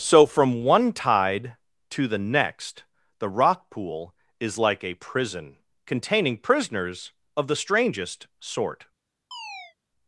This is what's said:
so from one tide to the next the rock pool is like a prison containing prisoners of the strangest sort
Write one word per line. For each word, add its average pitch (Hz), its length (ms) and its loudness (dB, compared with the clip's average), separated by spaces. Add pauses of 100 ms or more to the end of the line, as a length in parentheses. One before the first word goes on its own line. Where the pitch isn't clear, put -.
so 151 220 10
from 131 380 2
one 202 300 4
tide 110 640 0 (340)
to 139 160 -2
the 107 100 -2
next 104 680 -4 (340)
the 107 100 -6
rock 143 400 0
pool 85 460 -10 (240)
is 110 180 -6
like 107 260 2
a 90 120 -8
prison 101 640 -8 (280)
containing 135 520 -2
prisoners 110 760 -2 (240)
of 143 120 -2
the 147 80 0
strangest 190 720 -2 (140)
sort - 460 -6 (1200)